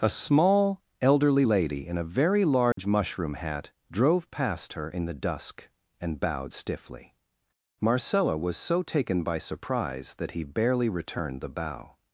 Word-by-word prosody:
A 110 - +5
small, 195 - +4 0.2
elderly 140 +1 +5
lady, 85 - +2
in 85 0 -3
a 85 - -1
very 160 - +3
large 120 - +3
mushroom 95 -6 0
hat, 75 -1 -6 0.2
drove 155 - +3
past - - -3
her 75 +1 -6
in 90 -1 -3
the 85 -1 -5
dusk 70 - -6 0.3
and 80 -4 -5
bowed - - -3
stiffly. - - -8 0.6
Marcella 125 - +2
was 85 +2 -2
so 175 +1 +1
taken 110 - 0
by 85 0 -1
surprise 65 -4 -4
that - - -6
he 85 - -5
barely 115 - +1
returned 85 -7 -5
the - - -7
bow. - - -8
105 Hz, 155 wpm, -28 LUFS, -, 0.6 s, A